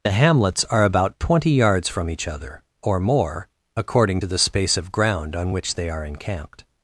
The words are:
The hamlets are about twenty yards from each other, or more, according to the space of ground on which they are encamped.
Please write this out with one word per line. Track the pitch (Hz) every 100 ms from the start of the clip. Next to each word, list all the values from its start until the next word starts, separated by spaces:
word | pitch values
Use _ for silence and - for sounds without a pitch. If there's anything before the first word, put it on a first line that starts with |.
The | 107
hamlets | 98 156 147 98 - -
are | 113
about | 104 92 95 -
twenty | - 170 160
yards | 135 110 95 -
from | - 82
each | 80 -
other, | 76 - - _ _
or | 107 92
more, | 95 139 85 90 - _ _ -
according | - 127 104 92
to | 95
the | 90
space | - 101 95 -
of | 90
ground | 110 107 90 78
on | 87 90
which | 92 -
they | - 85
are | 80
encamped. | 76 73 - 90 - - _ _